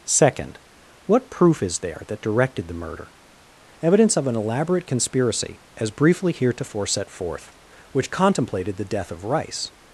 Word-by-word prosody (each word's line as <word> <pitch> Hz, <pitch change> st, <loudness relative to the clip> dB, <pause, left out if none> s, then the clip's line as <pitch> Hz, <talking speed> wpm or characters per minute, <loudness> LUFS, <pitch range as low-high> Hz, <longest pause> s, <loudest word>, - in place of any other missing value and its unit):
Second: -, -, +3 dB, 0.5 s
What 240 Hz, +6 st, +3 dB
proof 170 Hz, -4 st, +4 dB
is 90 Hz, -3 st, -1 dB
there -, -, -8 dB
that 105 Hz, 0 st, -9 dB
Directed 125 Hz, -2 st, 0 dB
the 85 Hz, -, -10 dB
murder? 85 Hz, 0 st, -12 dB, 0.7 s
Evidence 205 Hz, +4 st, +6 dB
of 140 Hz, -4 st, 0 dB
an 120 Hz, -, -1 dB
elaborate 155 Hz, +12 st, -1 dB
conspiracy, 125 Hz, -3 st, 0 dB, 0.2 s
as 110 Hz, -1 st, -3 dB
briefly 170 Hz, -, +3 dB
heretofore 120 Hz, -7 st, -2 dB
set -, -, -1 dB
forth, -, -, -9 dB, 0.4 s
which 130 Hz, -1 st, -1 dB
contemplated 130 Hz, -, 0 dB
the 105 Hz, -, -6 dB
death 100 Hz, -3 st, -5 dB
of -, -, -12 dB
Rice. -, -, -3 dB
125 Hz, 150 wpm, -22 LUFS, 105-170 Hz, 0.7 s, Evidence